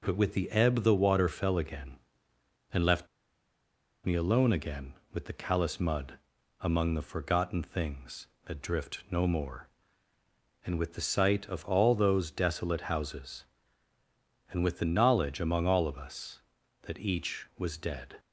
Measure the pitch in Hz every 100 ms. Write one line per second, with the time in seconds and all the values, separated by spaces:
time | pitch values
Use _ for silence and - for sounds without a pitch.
0 | - 95 101 - 90 107 123 123 104 98
1 | 98 95 87 - 95 90 80 73 67 62
2 | _ _ _ _ _ _ _ 95 85 87
3 | - _ _ _ _ _ _ _ _ _
4 | 92 87 87 117 127 87 80 69 67 -
5 | _ 87 - 87 - 92 85 - 85 76
6 | 67 - _ _ _ _ 90 82 82 80
7 | - 82 73 87 90 90 80 92 78 69
8 | 64 - - _ - 73 - 82 73 -
9 | - 87 90 82 69 65 - _ _ _
10 | _ _ _ _ _ _ - 85 82 -
11 | - - 98 101 - 90 - 95 113 110
12 | 101 98 82 - 90 - 87 85 - 80
13 | 76 69 65 - - _ _ _ _ _
14 | _ _ _ _ _ 90 90 - 85 87
15 | 123 117 71 - 82 85 87 92 80 67
16 | 67 - - - _ _ _ _ - -
17 | 104 87 - - - - 87 78 85 69
18 | - - _